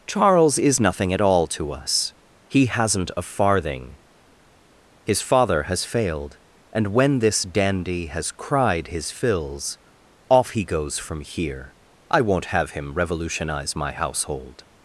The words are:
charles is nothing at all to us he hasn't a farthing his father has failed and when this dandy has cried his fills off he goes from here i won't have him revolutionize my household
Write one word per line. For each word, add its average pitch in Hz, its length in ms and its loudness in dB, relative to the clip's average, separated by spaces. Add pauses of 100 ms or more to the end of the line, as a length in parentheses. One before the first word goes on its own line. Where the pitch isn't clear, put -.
charles 185 500 4
is 139 220 4
nothing 92 340 2
at 95 80 0
all 92 260 4
to 76 240 -6
us - 420 -4 (340)
he 131 180 4
hasn't 101 500 0
a 87 60 -4
farthing 76 760 0 (1080)
his 104 160 0
father 104 420 2
has 90 220 -4
failed 80 540 -4 (320)
and 104 220 0
when 135 260 4
this 110 240 2
dandy 90 640 -2
has 78 240 -6
cried 107 560 0
his 82 240 -8
fills 76 680 -4 (520)
off 127 220 6
he 104 140 -2
goes 87 320 -4
from 78 240 -8
here 67 540 -6 (340)
i 139 120 2
won't 98 240 2
have 80 260 -2
him 71 220 -8
revolutionize 80 800 -4
my 73 160 -4
household 65 720 -6 (220)